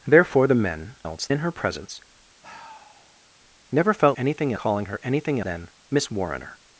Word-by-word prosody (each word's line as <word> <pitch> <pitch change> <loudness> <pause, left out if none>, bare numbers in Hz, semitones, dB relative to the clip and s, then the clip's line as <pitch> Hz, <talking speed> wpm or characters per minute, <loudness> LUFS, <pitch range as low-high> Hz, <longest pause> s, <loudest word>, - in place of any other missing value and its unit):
Therefore 150 -4 +7
the 135 - +5
men, 85 -9 -2
else 80 0 -7
in 140 +1 +1
her 170 +2 -2
presence, - - -6 1.7
never 215 - +4
felt 145 -8 +4
anything 140 +1 -1
calling 105 0 -2
her 105 +2 -8
anything 140 +1 -1
than 85 -4 -7 0.2
"Miss 145 0 +1
Warriner." 90 - -6
130 Hz, 140 wpm, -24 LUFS, 95-145 Hz, 1.7 s, Therefore